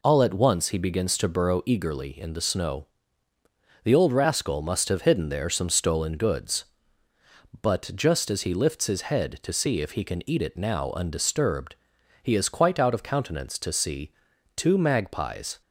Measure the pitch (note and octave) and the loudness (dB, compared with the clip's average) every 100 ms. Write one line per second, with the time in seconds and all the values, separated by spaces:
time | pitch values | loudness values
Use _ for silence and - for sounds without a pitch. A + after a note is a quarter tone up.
0 | C3 D3+ A#2+ G2 B2+ F2+ - G2 F#2 F2+ | 6 6 4 4 4 4 0 -2 0 0
1 | F#2 - F#2 E2+ F2+ F2+ - A2+ E2 C#2 | -2 0 0 2 2 2 2 0 0 -6
2 | C#2 C2+ E2 D#2+ - G2 E2 C2+ - _ | -8 -10 -8 -4 -2 -2 -2 -4 -10 _
3 | _ _ _ _ _ _ _ _ G#2+ C#3+ | _ _ _ _ _ _ _ _ 4 6
4 | F3+ B2+ D3+ - - D2+ D#2 F2+ - F#2+ | 6 4 2 2 -2 -4 -2 -2 0 2
5 | - A#2 D#2 C#2+ E2+ - F2 - - D#2+ | 4 2 0 -4 -4 -2 0 0 2 0
6 | D#2+ D#2 A2 C#2 - - - _ _ _ | -2 0 0 0 -4 -8 -8 _ _ _
7 | _ _ _ - _ - G#2+ F#2 - F#2+ | _ _ _ -20 _ -4 0 0 -4 0
8 | D3+ E3+ - G2+ G2 F2+ D3 - - F#2+ | 0 2 0 -4 -2 0 0 0 -2 -2
9 | - C#3+ D#2 - - - D3+ F#2 D2+ - | -2 -2 -2 -6 -6 -2 -2 -2 -2 -4
10 | G2 F2 - A#2+ D2+ - G#2 F2+ C2+ - | -4 -6 -2 -2 -2 -4 -2 -2 -4 -4
11 | F2 D#2+ - - C3 C#2+ - - _ _ | -4 -2 -2 0 0 -2 -8 -20 _ _
12 | _ _ - G#2+ - - E3+ F#3 B2+ A#2 | _ _ 0 0 0 2 2 4 0 0
13 | - C#3 B2 D#2 C2 - - - - C#2 | -2 -4 -2 -6 -6 -8 -4 -4 -4 -6
14 | D2 _ _ _ _ - E3 G3 D#3 B2+ | -10 _ _ _ _ -2 2 2 2 0
15 | F#2+ - C2 - - - _ | -2 -6 -6 -6 -12 -12 _